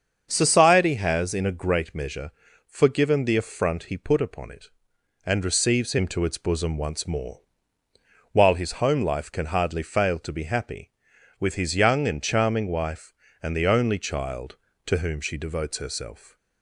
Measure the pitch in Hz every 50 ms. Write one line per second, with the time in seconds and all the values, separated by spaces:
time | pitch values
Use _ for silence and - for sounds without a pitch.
0 | _ _ _ _ _ _ - - 160 151 - 175 160 165 175 185 170 165 147 98
1 | 98 85 80 82 90 90 107 98 95 98 90 85 - 90 87 85 80 - - 80
2 | 71 67 - 69 71 76 _ _ _ _ _ _ _ _ - - 147 139 135 151
3 | 147 143 151 143 131 117 113 110 - - - - - 85 82 80 - - 98 87
4 | _ - 147 147 135 - - - 64 - 60 - - - _ _ _ _ _ _
5 | _ _ _ _ _ 92 98 104 90 90 - - - 120 120 123 117 - - -
6 | 92 87 - 90 85 82 - - - 90 85 78 87 82 80 76 76 76 78 -
7 | - 82 82 71 64 62 60 - _ _ _ _ _ _ _ _ _ _ _ _
8 | _ _ _ _ _ _ _ 104 101 95 90 87 90 - - - 120 135 151 143
9 | 107 80 73 73 73 - - - 80 76 98 92 87 82 82 82 80 - - 104
10 | 101 95 87 80 - - 76 82 78 78 120 120 - - - 50 - _ _ _
11 | _ _ _ _ _ _ _ _ 98 95 - - 90 78 85 92 104 113 127 147
12 | 147 117 80 73 - - - 113 110 110 113 113 107 92 85 82 80 80 80 -
13 | - - _ _ _ _ _ _ - 82 82 82 80 92 107 120 123 113 107 95
14 | - - - 71 67 67 65 62 64 65 - _ _ _ _ _ _ - 95 82
15 | 82 85 78 73 - - - 73 85 80 80 82 78 73 - - 69 62 - -
16 | - 55 53 - - - _ _ _ _ _ _